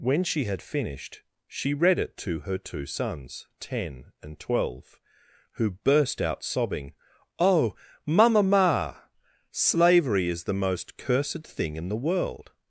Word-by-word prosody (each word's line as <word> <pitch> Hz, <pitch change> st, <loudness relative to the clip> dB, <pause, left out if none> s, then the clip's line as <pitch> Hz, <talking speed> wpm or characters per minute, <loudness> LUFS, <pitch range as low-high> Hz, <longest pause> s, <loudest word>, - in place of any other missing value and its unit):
When 135 Hz, +8 st, +2 dB
she 160 Hz, -6 st, -1 dB
had 100 Hz, -4 st, -4 dB
finished, 70 Hz, -1 st, -6 dB, 0.3 s
she 140 Hz, +1 st, -2 dB
read 175 Hz, +5 st, +4 dB
it -, -, -4 dB
to 85 Hz, -5 st, -4 dB
her 95 Hz, +6 st, -4 dB
two 75 Hz, -7 st, -8 dB
sons, 65 Hz, -4 st, -6 dB
ten 65 Hz, -2 st, -7 dB
and 75 Hz, 0 st, -13 dB
twelve, 60 Hz, +1 st, -3 dB, 0.6 s
who 110 Hz, -, +1 dB
burst 135 Hz, +9 st, +2 dB
out -, -, -2 dB
sobbing, 70 Hz, -1 st, -3 dB, 0.4 s
"Oh! 170 Hz, -, +3 dB, 0.3 s
mamma, 215 Hz, +7 st, +6 dB
ma 190 Hz, -4 st, +3 dB, 0.6 s
slavery 165 Hz, -, +4 dB
is 85 Hz, -1 st, -4 dB
the -, -, -1 dB
most 95 Hz, -2 st, -3 dB
cursed 145 Hz, +5 st, -1 dB
thing 75 Hz, -1 st, -5 dB
in 80 Hz, +3 st, -6 dB
the 105 Hz, -, -2 dB
world." 165 Hz, +11 st, -2 dB
120 Hz, 140 wpm, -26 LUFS, -, 0.6 s, mamma